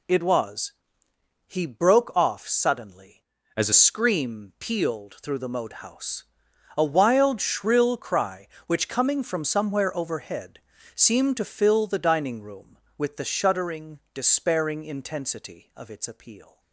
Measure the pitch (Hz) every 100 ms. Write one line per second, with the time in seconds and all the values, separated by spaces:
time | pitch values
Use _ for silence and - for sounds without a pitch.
0 | - 180 175 170 101 104 - _ _ _
1 | _ _ _ _ _ 185 160 113 175 220
2 | 240 180 147 104 - - 160 131 107 90
3 | 98 _ _ _ _ - 107 107 - -
4 | 240 185 127 110 101 _ - 226 151 110
5 | 101 - - 139 123 123 110 - 98 85
6 | - - _ _ _ _ _ - 151 151
7 | 214 262 277 233 - - 208 240 240 240
8 | - 165 104 95 98 - - 165 - -
9 | 262 285 - 175 151 208 208 208 196 180
10 | 165 160 - 139 92 - _ _ - -
11 | - 240 269 254 202 - 208 220 214 190
12 | 170 160 139 117 104 95 - - _ -
13 | 147 - 135 - 196 185 180 160 156 151
14 | _ - - - - 160 156 151 156 139
15 | - 151 135 110 - 85 _ - 110 107
16 | - - - 101 - _ _